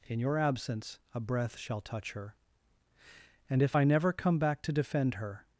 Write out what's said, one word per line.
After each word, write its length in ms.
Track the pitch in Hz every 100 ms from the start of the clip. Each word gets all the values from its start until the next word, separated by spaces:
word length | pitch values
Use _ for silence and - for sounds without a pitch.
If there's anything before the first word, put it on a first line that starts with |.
| -
"In 120 | 117
your 180 | 127 156
absence 600 | 151 127 - 110 - - _
a 60 | 120
breath 400 | 110 123 120 -
shall 240 | - 107
touch 320 | - 110 -
her!" 220 | 104 101 _ _ _ _ _ _ _ - - - _ _
"And 120 | 131
if 160 | 139
I 100 | 151
never 280 | 139 151 180
come 260 | 180 185 165
back 240 | 151 147
to 100 | -
defend 440 | 147 139 151 131 98
her? 300 | 104 101 _